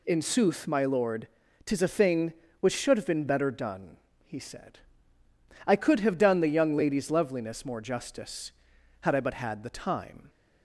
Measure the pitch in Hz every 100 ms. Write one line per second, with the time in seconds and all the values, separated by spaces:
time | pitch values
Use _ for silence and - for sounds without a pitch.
0 | - 170 151 - 196 - - 143 135 135
1 | 117 113 123 _ _ _ - 196 180 -
2 | 196 165 165 - _ _ 190 - - 254
3 | 185 160 143 139 139 117 120 95 92 82
4 | _ _ _ 139 - - 104 - _ _
5 | _ _ _ _ _ - - 202 - 294
6 | 214 165 202 185 160 156 160 147 151 139
7 | 131 156 147 131 110 113 139 117 113 120
8 | - - 110 - - _ _ _ _ _
9 | 175 139 127 120 120 107 113 - 196 139
10 | - - - _ _ _